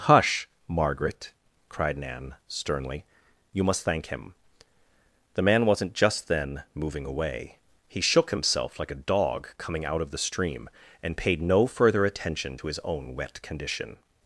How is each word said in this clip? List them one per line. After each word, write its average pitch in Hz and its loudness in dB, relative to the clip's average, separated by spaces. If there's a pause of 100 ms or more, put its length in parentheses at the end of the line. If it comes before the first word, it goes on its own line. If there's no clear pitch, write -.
"Hush, - 6 (180)
Margaret!" 73 -2 (380)
cried 73 -2
Nan, 67 -10 (140)
sternly. 69 -4 (480)
"You 95 0
must 95 2
thank 80 -2
him." 64 -10 (960)
The - 0
man 107 6
wasn't 101 2
just - 2
then 71 -2 (100)
moving 76 -4
away. 67 -6 (280)
He - -8
shook - 4
himself - -2
like - -6
a - -6
dog 69 0
coming 80 -6
out 78 -2
of 76 -4
the 78 -8
stream, 76 -4 (340)
and 82 -4
paid 85 0
no 95 6
further 104 4
attention 78 -4
to - -10
his 78 -6
own 67 -4
wet - -8
condition. - -8 (300)